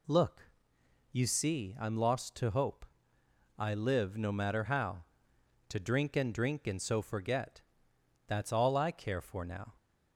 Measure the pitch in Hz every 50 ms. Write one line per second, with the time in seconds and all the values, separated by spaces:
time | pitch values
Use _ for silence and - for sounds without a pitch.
0 | _ - 143 175 156 - - - - - _ _ _ _ _ _ _ _ _ _
1 | _ _ - 123 127 117 - - - 151 165 143 104 92 101 - 110 110 113 110
2 | 113 117 127 123 - - _ - 131 113 95 135 139 107 - _ - - _ _
3 | _ _ _ _ _ _ _ _ _ _ _ - 107 107 104 104 107 127 135 123
4 | 104 92 101 110 110 104 101 101 101 101 101 110 107 110 143 139 120 92 101 90
5 | - _ _ _ _ _ _ _ _ _ _ _ _ _ - 104 90 104 120 139
6 | 147 143 - 147 135 123 104 - 117 135 151 143 _ 113 98 95 - - 117 110
7 | 101 - - 101 90 113 123 135 113 - _ - _ _ _ _ _ _ _ _
8 | _ _ _ _ _ - 107 104 101 - 117 110 120 135 135 139 147 170 - -
9 | - 110 95 90 - - - 95 87 87 87 92 101 110 - _ _ _ _ _
10 | _ _ _